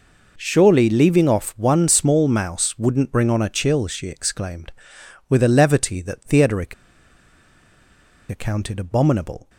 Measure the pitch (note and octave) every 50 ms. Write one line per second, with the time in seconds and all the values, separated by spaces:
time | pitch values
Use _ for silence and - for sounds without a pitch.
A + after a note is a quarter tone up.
0 | _ _ _ _ _ _ _ - - - - D#3+ F#3 G#3 F3+ C3 A#2+ A2 G#2+ A#2
1 | C#3+ F3+ E3+ F3 E3 D3 A2+ G2+ - - - - G#2 B2 D3 E3 E3+ D3+ - -
2 | - C#3+ D3 D#3 D#3 C#3+ A#2+ G#2+ F#2+ F2 E2+ F2+ - - - - A2 B2 B2 C3+
3 | C3+ - - A#2+ A#2 A#2 A#2 A2+ G#2+ G2+ - - - C3+ D3+ C#3+ G#2+ F2 - -
4 | - F#2 E2 _ - - - - G2 F#2 E2+ E2+ E2+ - - - - - - -
5 | - - - - _ _ C3+ B2 A#2+ A#2+ A#2+ C3+ D3+ D3 D3 C3+ - - - F#2
6 | F2 G2 - _ _ - D3 C#3+ C#3+ A#2+ G#2+ F#2+ F2 - - _ _ _ _ _
7 | _ _ _ _ _ _ _ _ _ _ _ _ _ _ _ _ _ _ _ _
8 | _ _ _ _ _ - G2+ _ - A2 G#2 G#2+ G2+ - G2+ G2 F#2+ F2 - A#2+
9 | C3+ D#3 C3 G2 E2 - C#2+ - - _ _